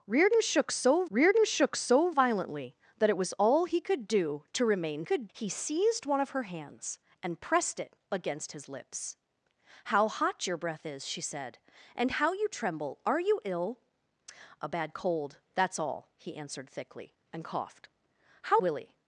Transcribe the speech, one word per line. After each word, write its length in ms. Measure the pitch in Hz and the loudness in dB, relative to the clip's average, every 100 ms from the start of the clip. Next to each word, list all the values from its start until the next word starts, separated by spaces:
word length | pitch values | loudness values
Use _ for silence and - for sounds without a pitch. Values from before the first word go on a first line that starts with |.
| - | 2
Reardon 340 | 240 381 453 | 4 6 6
shook 300 | 427 320 - | 4 0 0
so 340 | - 254 320 359 | 0 4 4 2
reardon 360 | 202 330 453 | 4 4 6
shook 300 | 427 - 285 - | 2 4 2 0
so 360 | - 254 359 | 2 4 4
violently 640 | 285 254 208 - 147 123 _ _ _ | 4 4 2 -2 -6 -10 _ _ _
that 120 | 214 | 2
it 60 | 185 | 4
was 160 | 180 | -2
all 320 | - 208 294 349 | 2 4 4 2
he 140 | 339 | -2
could 280 | - 359 202 | 0 -4 2
do 340 | 220 160 147 _ | 0 2 -4 _
to 120 | - 233 | -2 2
remain 380 | 196 165 147 | 2 0 -4
could; 280 | 160 381 208 | -2 -4 -4
he 160 | - 208 | -8 -6
seized 560 | - - 311 427 453 | -6 -4 2 2 0
one 160 | 277 277 | -2 -2
of 100 | 277 | 0
her 120 | 262 | -4
hands, 560 | 208 170 143 - - - _ _ | -6 -10 -12 -12 -12 -12 _ _
and 180 | 180 165 | -8 -6
pressed 400 | - 349 - - | 0 0 0 -6
it 160 | 147 _ _ | -12 _ _
against 400 | 190 170 147 - | -4 -4 -6 -8
his 160 | 156 135 | -12 -12
lips. 480 | 135 - - - - _ _ _ _ _ - | -12 -10 -12 -12 -14 _ _ _ _ _ -18
'How 220 | - 208 214 | 0 2 2
hot 380 | - 330 403 - | 2 -2 -2 -6
your 120 | 170 | -4
breath 260 | 170 156 | -4 -6
is!' 220 | 160 139 - | -10 -10 -8
she 160 | - | -8
said. 340 | - 151 127 - _ - - - | -8 -8 -10 -14 _ -20 -16 -4
'And 140 | 254 | -2
how 240 | - 302 | 2 0
you 120 | 381 427 | 0 -4
tremble! 520 | - 214 156 147 - 202 | -2 -4 -4 -8 -4 -2
Are 140 | 294 | 0
you 200 | 370 427 | 2 0
ill?' 360 | 202 175 180 254 _ _ _ _ - - - - | 0 -2 -4 -6 _ _ _ _ -20 -20 -20 -12
'A 60 | 151 | -6
bad 260 | 170 156 | -4 -4
cold, 460 | - 190 165 143 - _ | -2 -2 -2 -4 -10 _
that's 240 | - 185 - | 0 0 0
all,' 300 | 151 - _ _ | -4 -6 _ _
he 160 | 185 | -14
answered 340 | - 143 - 131 | -12 -12 -12 -12
thickly, 460 | - 127 120 - _ _ | -12 -12 -14 -16 _ _
and 120 | 160 | -12
coughed. 440 | 156 165 107 - - _ _ _ _ _ | -6 -6 -8 -14 -20 _ _ _ _ _
'How 180 | - 427 | 2 2
Willie? 380 | 180 143 - _ | 4 -2 -10 _